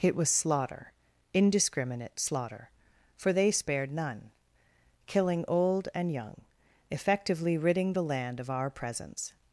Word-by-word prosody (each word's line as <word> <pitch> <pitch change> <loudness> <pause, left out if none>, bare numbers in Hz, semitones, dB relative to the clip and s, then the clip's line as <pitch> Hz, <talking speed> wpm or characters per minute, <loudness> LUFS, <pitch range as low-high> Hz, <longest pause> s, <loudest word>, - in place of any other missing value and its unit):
It 180 -1 +4
was 165 -3 +3
slaughter, 145 -5 +1 0.4
indiscriminate 155 - +2
slaughter, - - -3 0.5
for 190 0 +2
they 195 +3 +5
spared 140 -8 0
none, 135 -9 -6 0.8
killing 180 -4 +1
old 185 +2 +2
and 175 -1 -2
young, 120 -8 -7 0.5
effectively 185 -4 +1
ridding 180 +4 +2
the 185 -1 0
land 130 -5 -3
of 125 +1 -9
our 130 +1 -2
presence. 120 -4 -7
165 Hz, 125 wpm, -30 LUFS, 135-185 Hz, 0.8 s, they